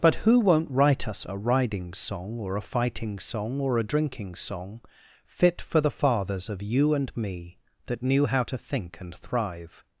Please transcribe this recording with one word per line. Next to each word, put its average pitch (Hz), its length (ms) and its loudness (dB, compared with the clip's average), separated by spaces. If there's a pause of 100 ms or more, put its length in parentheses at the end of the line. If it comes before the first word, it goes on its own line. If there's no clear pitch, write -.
But 160 140 6
who 240 240 6
won't 165 320 4
write 135 360 4
us - 220 -4
a 98 80 -4
riding 104 560 0
song 98 460 -4
Or 98 180 -2
a 104 40 -2
fighting 117 580 -2
song 120 420 -4
or 131 160 0
a 113 60 2
drinking 110 500 -2
song, 98 480 -4 (440)
Fit - 360 0
for - 180 0
the 147 120 2
fathers 101 580 0
of 101 140 -6
you 135 320 2
and 139 200 -2
me, 90 440 -6 (260)
That 120 160 -4
knew 135 240 4
how 131 200 0
to 131 120 -6
think 101 420 -6
and 90 160 -10
thrive? 90 680 -6 (160)